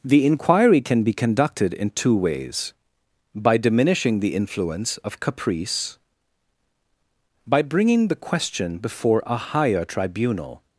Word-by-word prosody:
The 140 +1 +5
inquiry 170 - +5
can 120 -2 +1
be 115 0 +1
conducted 115 -2 0
in 105 0 -4
two 125 -3 +2
ways: 65 - -3 0.6
by 115 +2 +3
diminishing 120 - +2
the 100 0 -2
influence 100 +1 -3
of - - -9
caprice; - - -4 1.5
by 140 +1 +3
bringing 220 +10 +2
the - - -2
question 95 - -4
before 115 +1 0
a 120 -2 -5
higher 150 - +1
tribunal. 95 +4 -4
115 Hz, 120 wpm, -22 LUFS, 105-145 Hz, 1.5 s, The